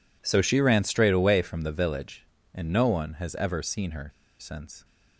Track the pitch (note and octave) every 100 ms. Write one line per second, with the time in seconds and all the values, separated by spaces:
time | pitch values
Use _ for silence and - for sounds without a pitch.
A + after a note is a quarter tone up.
0 | _ _ - G2+ - C3 C#3 G#2+ G2 -
1 | G#2+ F#2 F#2+ G2+ - E2+ D#2 D#2 F2 C#2+
2 | - - _ _ _ - D#2+ G2 B2 F2+
3 | D#2 D#2+ E2+ - F#2 E2+ - - F2+ D2+
4 | D2 _ _ _ - D#2 C#2 - _ _
5 | _